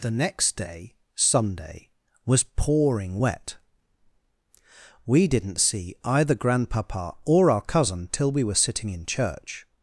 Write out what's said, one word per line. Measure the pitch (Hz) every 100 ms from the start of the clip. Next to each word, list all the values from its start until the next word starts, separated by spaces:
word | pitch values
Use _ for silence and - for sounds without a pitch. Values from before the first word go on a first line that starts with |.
The | 120
next | 113 170 - -
day, | - 87 85 98 _ _
Sunday, | - - 131 107 87 78 - _ _ _ _
was | - 131
pouring | - - - 151 147 113 95 95
wet. | 123 85 - - _ _ _ _ _ _ _ _ _ _ _ - - _
We | - 139 190
didn't | 127 98 85
see | - 107 90 -
either | 117 135 156
grandpapa | 113 123 123 120 117 - 95 87 -
or | - 170 180
our | 107
cousin | - 170 117 90 87
till | - 139
we | 139
were | 110
sitting | 98 - - 107
in | 90
church. | 82 - 110 69 - - - _